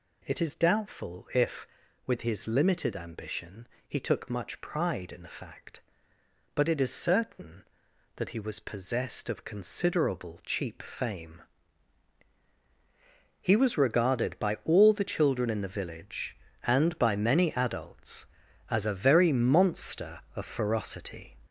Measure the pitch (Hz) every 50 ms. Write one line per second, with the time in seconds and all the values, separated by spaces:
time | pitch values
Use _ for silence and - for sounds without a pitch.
0 | _ _ _ _ _ - 135 - 170 151 - _ 160 170 196 220 208 - - -
1 | 107 87 87 92 - - - 127 120 - - - - _ _ _ _ _ _ _
2 | _ - 127 - - 117 110 98 - 113 113 127 160 190 180 - - 123 95 90
3 | 85 85 82 - - - - - - 85 92 113 120 _ _ _ _ _ - 139
4 | - - 147 - - - 120 120 113 - - _ - - - 151 170 180 147 98
5 | 90 - - 82 87 85 - - 92 80 - - _ - - - _ _ _ _
6 | _ _ _ _ _ _ _ _ _ _ _ - 147 165 160 139 135 123 - -
7 | - 175 180 220 226 - - - 85 80 82 95 - _ _ _ _ _ _ _
8 | _ _ _ - 117 - - 113 101 107 107 - _ - - 101 - - 120 123
9 | 127 120 - - - - 107 - _ - 107 104 92 - - - - 175 170 180
10 | 147 113 95 90 - 85 82 - - - - - 147 117 - _ - - - -
11 | 127 117 104 85 82 80 82 82 - _ _ _ _ _ _ _ _ _ _ _
12 | _ _ _ _ _ _ _ _ _ _ _ _ _ _ _ _ _ _ _ _
13 | _ _ _ _ _ _ _ _ _ - 196 220 269 240 - 156 139 117 - 123
14 | 117 127 135 113 110 92 - _ 120 104 107 - _ - 160 185 208 214 208 208
15 | 190 - - - 156 139 131 123 123 117 110 104 98 92 - 104 92 85 82 82
16 | - - - - - - - _ - - _ _ - - 123 135 151 170 175 -
17 | 127 113 104 101 104 113 135 175 185 165 - 123 127 120 - 82 80 85 - -
18 | - - - - - - _ - - _ _ - - - 117 110 101 107 98 95
19 | 98 131 147 175 185 170 139 120 120 123 139 170 190 185 - - - - - -
20 | 85 80 82 - - - - 113 95 - - - 110 104 113 107 - - - 87
21 | - - - - 92 - - - - _